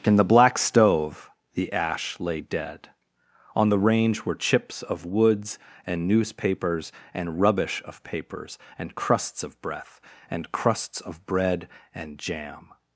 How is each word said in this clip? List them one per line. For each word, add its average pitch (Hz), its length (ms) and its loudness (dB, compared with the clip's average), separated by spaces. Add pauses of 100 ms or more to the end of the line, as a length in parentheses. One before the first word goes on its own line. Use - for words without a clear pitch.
In 104 120 6
the 101 80 6
black 117 340 6
stove 85 720 2 (240)
the 92 180 -4
ash 82 480 -6
lay 85 220 -4
dead; 78 480 -8 (640)
on 107 140 4
the 104 80 4
range 110 480 2
were 90 80 -2
chips - 480 -2
of 87 240 -6
woods, 104 540 0 (260)
and 87 220 -4
newspapers, 95 840 -2 (220)
and 85 260 -6
rubbish 95 460 0
of - 180 -18
papers, 78 540 -10 (220)
and 87 160 -10
crusts - 480 -2
of 73 180 -14
breath, 76 400 -10 (260)
and - 240 -8
crusts - 500 -2
of 85 260 -12
bread 92 400 0 (260)
and 78 240 -12
jam. 73 520 -10 (260)